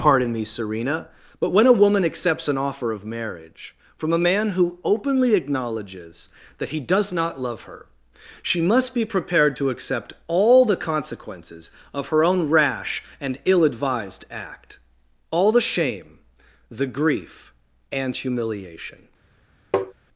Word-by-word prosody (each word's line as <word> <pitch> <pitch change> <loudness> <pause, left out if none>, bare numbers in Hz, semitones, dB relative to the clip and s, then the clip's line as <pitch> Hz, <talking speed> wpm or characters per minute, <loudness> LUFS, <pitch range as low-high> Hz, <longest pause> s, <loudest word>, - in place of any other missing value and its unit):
Pardon 130 -5 +4
me, 110 -1 -3
Serena, 115 +7 -3 0.3
but - - -1
when 215 +6 +6
a 250 -4 +7
woman 205 -1 +5
accepts 165 -1 +1
an 145 -2 0
offer 135 -3 -3
of 105 -2 -8
marriage 110 -8 -9 0.2
from 155 +1 -3
a 170 +1 +2
man 205 +4 +2
who 175 -1 0
openly 250 +2 +2
acknowledges 110 - -5 0.3
that - - -5
he 155 +2 -4
does 190 +7 +1
not 165 -4 -2
love 120 -4 -6
her, - - -17 0.6
she 170 - +1
must 250 +8 +3
be 235 -2 +1
prepared 175 - +1
to 135 0 0
accept 125 -2 -4
all 220 +9 +6
the 205 -6 +1
consequences 85 - -6 0.2
of 140 -1 -6
her 155 0 +3
own 175 -2 +2
rash 145 -9 +2 0.2
and 135 -1 -5
ill 185 -3 +4
advised 125 -7 -2
act - - -13 0.5
all 185 +5 +4
the 240 +2 +5
shame, 170 - +1 0.5
the 125 +4 -3
grief, 145 +4 -3 0.4
and 130 -2 -3
humiliation. 110 -9 -6
145 Hz, 145 wpm, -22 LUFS, 120-180 Hz, 0.6 s, a